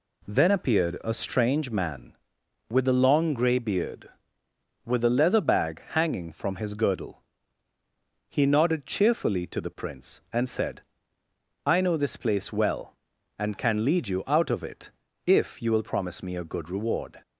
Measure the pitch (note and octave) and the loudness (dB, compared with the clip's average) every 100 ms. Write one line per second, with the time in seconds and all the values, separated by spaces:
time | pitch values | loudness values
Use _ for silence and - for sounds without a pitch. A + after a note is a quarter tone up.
0 | _ _ - G#2+ F3 G3+ - G2+ E2+ E2+ | _ _ -2 2 4 2 2 2 2 -2
1 | A2 A2+ - - A#2+ C#3+ C3 G#2+ F2 C2+ | -4 -2 0 2 2 0 -2 -2 -4 -6
2 | - _ _ _ _ _ _ A#2+ B2+ B2+ | -14 _ _ _ _ _ _ 0 2 2
3 | C3 D3+ E3 A#2+ B2 B2 A2 F#2 D2+ A1 | 4 4 2 0 0 0 0 -2 -2 -8
4 | - _ _ _ _ _ _ _ A2+ B2 | -18 _ _ _ _ _ _ _ -4 2
5 | A#2+ B2 E3 G#3 C#3+ G2+ E2 D#2+ - D#3+ | 2 4 4 4 4 2 0 -6 -4 -2
6 | E3 G2 E2+ - G2+ F2+ G#2 G#2 G#2+ F2 | 0 -2 -6 -6 -4 -2 -4 0 0 0
7 | C#2+ - _ _ _ _ _ _ _ _ | -4 -12 _ _ _ _ _ _ _ _
8 | _ _ _ - C#3 D3 E3 D#3+ - - | _ _ _ 0 4 4 2 0 -2 2
9 | G#3 A#3 A#2+ F#2+ F2 - E2+ - F2 C2+ | 2 2 0 -2 -2 -4 -6 -6 -8 -6
10 | - - _ A#2 B2 - D#2+ B1 _ _ | -8 -10 _ -2 0 0 -2 -4 _ _
11 | _ _ _ _ _ _ - F3 F#3 D#3+ | _ _ _ _ _ _ 0 2 2 0
12 | C#3+ - A#2 G#2 - G#2+ G#2 C2+ A1 _ | 0 0 0 0 0 0 0 0 -8 _
13 | _ _ _ - G#2+ G2+ B2 G#2+ A#2 F3 | _ _ _ -6 -4 -2 -2 0 0 0
14 | G#2 F#2 - D3+ D#3+ G2+ D#2+ - - _ | 0 -4 0 0 0 -2 -4 -12 -20 _
15 | _ _ - F#3 G2 - A2+ A2 A2 G#2+ | _ _ 0 2 0 -4 0 0 0 -4
16 | F#2 - F#2 F2+ E2 F2 D#2 F#2+ A2+ F#2 | -4 -6 -6 -6 -4 -6 -4 -4 -2 -2
17 | C#2 - _ | -4 -14 _